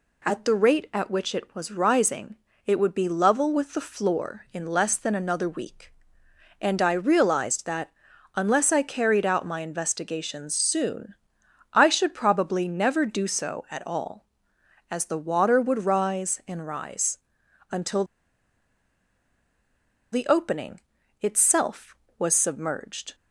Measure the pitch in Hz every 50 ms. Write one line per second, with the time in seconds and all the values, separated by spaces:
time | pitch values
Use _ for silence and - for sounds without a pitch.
0 | _ _ _ _ - 175 202 208 - 233 220 202 202 240 302 302 - - - 208
1 | 196 - 190 190 190 - - 185 - _ _ 185 165 - 208 180 180 208 247 262
2 | 214 - 127 - 101 - 214 _ _ _ _ _ _ - 202 180 202 190 - 196
3 | 185 175 170 170 175 196 214 254 285 302 302 294 285 - - 302 - - - -
4 | 208 190 175 - - - - 208 - _ - 175 165 165 170 175 202 214 - -
5 | - 226 208 196 185 180 175 165 175 170 165 - 117 - - - - - _ _
6 | _ _ _ _ _ _ _ _ _ _ _ _ - 202 190 185 190 175 175 180
7 | 180 262 330 349 262 180 160 143 123 117 - - - 165 165 165 - _ _ _
8 | _ _ - - _ _ _ 196 190 202 240 285 285 - 320 294 277 277 - 254
9 | 233 220 220 208 190 190 185 180 - 170 165 160 160 160 151 165 160 - - -
10 | 165 - 165 160 160 - - 147 147 151 - - - - - 320 285 180 - -
11 | - - - _ _ _ _ _ _ _ _ _ _ _ - - 277 320 311 -
12 | 370 320 - - 247 208 202 185 180 156 196 185 180 180 175 175 196 254 269 320
13 | 302 214 - 202 196 190 - - 156 - - - - - 156 - - - 170 156
14 | - - - - _ _ _ _ _ _ _ _ _ _ _ _ _ _ - 170
15 | 160 - 165 156 151 165 170 170 185 214 240 254 247 247 262 226 180 190 190 190
16 | 190 190 196 190 190 180 - - _ - 180 170 160 156 151 147 - 69 - -
17 | - - - _ _ _ _ _ _ _ _ _ _ _ - 180 175 - - 196
18 | 196 - _ _ _ _ _ _ _ _ _ _ _ _ _ _ _ _ _ _
19 | _ _ _ _ _ _ _ _ _ _ _ _ _ _ _ _ _ _ _ _
20 | _ _ - 254 - - 302 339 339 - - 156 123 - - - _ _ _ _
21 | _ _ _ _ - 208 208 - - - - 330 - - - - - - - _
22 | _ _ _ _ 175 170 - - - 175 143 139 160 160 143 - - - - -
23 | - - - _ _ _